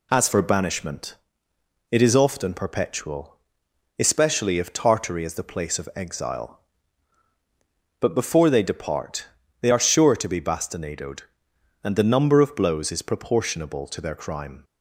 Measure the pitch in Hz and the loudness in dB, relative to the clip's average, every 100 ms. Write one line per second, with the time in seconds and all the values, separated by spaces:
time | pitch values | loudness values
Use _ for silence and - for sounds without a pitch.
0 | _ 131 - 101 85 98 90 - 80 71 | _ 0 4 2 2 0 0 -4 -8 -10
1 | - - _ _ _ _ _ _ _ 117 | -14 -18 _ _ _ _ _ _ _ 2
2 | 120 127 139 - 92 92 98 - - - | 4 6 2 0 -6 -6 -6 -4 -6 -6
3 | - 71 71 _ _ _ _ _ _ - | -10 -10 -12 _ _ _ _ _ _ -2
4 | 113 - 156 - 101 87 87 - 120 110 | -2 2 2 2 0 0 -2 0 2 2
5 | - 85 82 - - 98 85 - 80 - | 0 -6 -6 -8 -8 -8 -6 -6 -8 -10
6 | 90 - 62 62 58 - _ _ _ _ | -10 -8 -6 -6 -10 -14 _ _ _ _
7 | _ _ _ _ _ _ _ _ _ _ | _ _ _ _ _ _ _ _ _ _
8 | 123 107 - 165 165 123 92 - - 71 | 0 0 2 4 6 4 2 -4 -4 -6
9 | - - - _ _ _ 120 120 - - | -6 -12 -14 _ _ _ 2 2 4 6
10 | 156 113 95 87 80 82 - 90 76 73 | 6 4 -2 -4 -2 -4 -4 -8 -10 -10
11 | 69 69 - _ _ _ _ _ 113 98 | -12 -12 -20 _ _ _ _ _ -2 2
12 | 107 127 147 143 143 - 90 78 76 85 | 2 4 4 4 4 2 0 0 -4 -8
13 | - 107 - 117 - 82 76 71 69 - | -6 -8 0 0 0 -6 -8 -8 -10 -8
14 | 80 76 - 78 71 69 _ _ | -8 -8 -8 -8 -10 -16 _ _